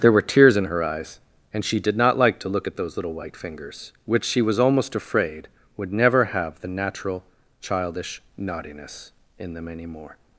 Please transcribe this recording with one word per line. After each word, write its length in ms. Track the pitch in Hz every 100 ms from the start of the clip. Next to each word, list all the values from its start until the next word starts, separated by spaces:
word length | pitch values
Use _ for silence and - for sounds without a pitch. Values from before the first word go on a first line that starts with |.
There 100 | 120
were 120 | 107
tears 340 | - 139 135 101
in 80 |
her 180 | 92 87
eyes, 360 | 80 78 78 - _ _ _
and 100 | 107
she 160 | - 110
did 160 | 107
not 220 | 104 123 123
like 220 | 120 -
to 100 | 95
look 180 | 98
at 120 | 92 -
those 180 | 87
little 180 | 101 85
white 220 | 80 80
fingers, 560 | - 90 76 69 - - _
which 180 | - 113
she 180 | - 131
was 160 | 110 104
almost 380 | 127 135 -
afraid 540 | 110 - 117 85 78 - _ _
would 160 | - 92
never 340 | 104 123 127
have 360 | 104 98 82 -
the 80 | 92
natural, 560 | 92 98 - 98 92 _ _ _ _
childish 640 | - 95 90 85 90 - _ -
naughtiness 760 | 98 82 76 73 73 - - _ _ _
in 180 | 92
them 120 | 82 82
any 180 | 82
more. 320 | 85 80 78 - _